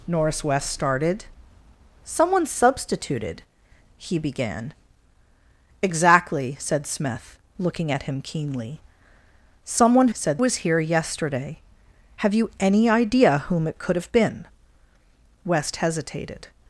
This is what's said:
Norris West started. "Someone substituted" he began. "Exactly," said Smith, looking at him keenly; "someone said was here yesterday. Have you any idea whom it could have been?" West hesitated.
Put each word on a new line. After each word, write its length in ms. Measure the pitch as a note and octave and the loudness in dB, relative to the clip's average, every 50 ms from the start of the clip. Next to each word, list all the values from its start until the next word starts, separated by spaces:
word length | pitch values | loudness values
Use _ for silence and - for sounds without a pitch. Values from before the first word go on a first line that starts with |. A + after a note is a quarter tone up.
| - | -4
Norris 360 | - E3+ D#3+ D#3 D#3 - - - | -2 0 2 2 0 0 -2 -2
West 260 | D3+ C3+ C#3 - - | 0 0 0 -2 -4
started. 540 | - - D#3+ C#3 C3+ C3 D#3 E3+ F#3 A3 - - - - - - - - _ - - _ _ _ _ _ - | -6 -2 0 0 0 2 0 0 0 -2 -8 -18 -20 -20 -20 -20 -20 -20 _ -20 -20 _ _ _ _ _ -16
"Someone 420 | - - - E4 F4 F#4+ F#4+ E4 | -8 2 2 2 4 4 0 0
substituted" 960 | - - - - B3 C4+ - - - G#3 E3+ - - D3 A#2 G#2 E2 E2 - - _ _ _ _ _ - _ _ _ _ | 0 0 4 4 4 4 2 -6 -6 -6 -6 -4 -6 -6 -4 -4 -8 -10 -10 -16 _ _ _ _ _ -20 _ _ _ _
he 200 | _ - - F#3 | _ -8 -4 -4
began. 560 | D#3+ D#3 D3 B2+ - B2+ G#2+ D2 F#2+ A2+ C#3+ - _ _ _ _ _ _ _ _ _ _ _ _ _ _ _ _ _ _ _ _ _ - | -2 -2 -4 -4 -4 -4 -4 -4 -8 -10 -10 -14 _ _ _ _ _ _ _ _ _ _ _ _ _ _ _ _ _ _ _ _ _ -2
"Exactly," 760 | F#3 E3+ D#3 F3 F3 E3+ F3 - - F3 C#3+ C3+ - C#3+ - | -2 0 4 6 6 6 6 4 0 -6 -4 -4 -6 -8 -8
said 280 | - - D#3+ C#3+ C#3+ | -4 -2 -2 -2 -2
Smith, 480 | - - - D#3 C3 A2+ - - - - _ _ _ _ - | -6 -8 -6 -4 -4 -4 -6 -10 -18 -20 _ _ _ _ -6
looking 320 | F#3 E3+ - - E3 D3+ | -6 -4 -4 -4 -4 -2
at 120 | C3+ C3+ - | -2 -4 -4
him 180 | - C3+ C3+ | -6 -8 -8
keenly; 600 | - - - D#3+ D3 D3 C3+ B2 A2+ A2 D3+ - - - _ _ _ _ - _ _ _ _ _ _ _ _ _ _ | -8 -8 -8 -6 -6 -6 -6 -6 -8 -8 -12 -14 -18 -20 _ _ _ _ -20 _ _ _ _ _ _ _ _ _ _
"someone 460 | - - - A#3+ A#3 A#3+ B3+ C4 A#3+ G#3+ | -8 2 4 6 6 8 6 4 4 2
said 280 | - - D#3+ C#3+ | 0 -2 -2 0
was 200 | D3 B3+ B3+ - | 0 0 0 0
here 220 | - - F3 E3 E3 | -2 0 0 2 2
yesterday. 800 | D#3+ D#3 E3 D#3+ D#3+ - - - E3 D3 C#3+ B2+ - D3 D#3 - - - - _ _ - _ _ _ _ - - | 2 2 0 0 0 -2 -6 -6 -6 -4 -4 -6 -8 -8 -14 -16 -20 -20 -20 _ _ -20 _ _ _ _ -8 -2
Have 140 | - G#3 G3+ | 0 2 2
you 160 | A3+ A3+ - - - | 2 0 0 -2 -2
any 280 | F#3+ G3 G3 G#3+ A3+ | 0 2 4 4 4
idea 520 | A#3 G#3+ A3+ A#3+ G#3+ B3+ B3+ B3+ E3+ C#3 D3 - - | 4 4 2 2 2 4 6 6 6 6 2 0 -2
whom 180 | F3+ E3 D#3+ | -2 0 0
it 100 | D#3+ - | -2 -4
could 180 | - - - F3+ | -6 -4 -2 -2
have 160 | G#3 - - | -2 -2 0
been?" 360 | - A#3 G#3+ D3+ - - - - - _ _ _ _ _ _ _ _ _ _ _ _ _ _ _ _ _ _ | 2 2 2 2 -2 -8 -16 -18 -20 _ _ _ _ _ _ _ _ _ _ _ _ _ _ _ _ _ _
West 340 | F3 F3 D3+ C#3+ - - | -2 0 0 0 -4 -4
hesitated. 680 | - F3+ E3 D#3+ D#3+ - - - - - - - - - - _ _ _ | -2 -2 -2 -2 -4 -8 -8 -10 -10 -10 -10 -14 -16 -18 -20 _ _ _